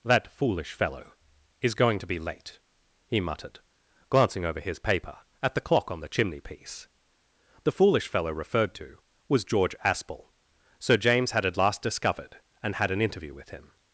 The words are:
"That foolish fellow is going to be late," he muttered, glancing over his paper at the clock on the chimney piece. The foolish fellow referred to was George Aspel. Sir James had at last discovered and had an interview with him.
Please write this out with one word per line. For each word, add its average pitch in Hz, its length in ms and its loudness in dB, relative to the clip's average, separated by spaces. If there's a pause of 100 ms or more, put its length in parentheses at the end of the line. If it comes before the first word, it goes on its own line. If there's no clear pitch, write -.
"That 117 280 2
foolish 104 420 -2
fellow - 400 -4 (480)
is 117 140 0
going 113 240 4
to 92 80 -8
be 87 100 -4
late," - 420 -10 (460)
he 113 140 0
muttered, 85 400 -6 (500)
glancing 117 340 4
over 80 160 -4
his 82 200 -6
paper - 400 -2 (240)
at 135 100 0
the - 80 0
clock - 300 2
on 85 100 -6
the 78 80 -10
chimney 87 320 -2
piece. - 480 -16 (760)
The 143 80 0
foolish 180 360 4
fellow 82 240 -2
referred 95 440 -2
to - 240 -18 (280)
was 135 160 2
George 95 400 0
Aspel. - 460 -4 (480)
Sir - 180 4
James 120 360 2
had 107 120 0
at 92 140 -2
last 101 240 2
discovered - 560 -4 (240)
and 101 140 -4
had 101 140 0
an 98 120 0
interview 78 320 -4
with 69 160 -18
him. 73 220 -16 (220)